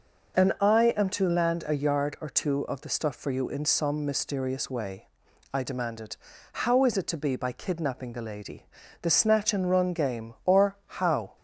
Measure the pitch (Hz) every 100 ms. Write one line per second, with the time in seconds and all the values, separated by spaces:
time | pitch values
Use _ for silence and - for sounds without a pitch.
0 | _ _ _ - 190 - 202 220 233 214
1 | 190 - 185 170 170 170 - 147 143 143
2 | 147 143 147 - 151 139 143 139 139 -
3 | 156 - 143 131 117 143 147 - 147 151
4 | 147 139 - 139 131 131 - 123 101 95
5 | - _ _ _ _ 139 127 127 120 113
6 | 107 - - - - - 240 254 262 208
7 | - 147 147 131 127 - - 165 151 123
8 | 123 117 113 104 104 - _ - - -
9 | 170 - 214 214 - 196 180 185 180 170
10 | 139 120 113 - - 190 196 - _ -
11 | 180 135 101 -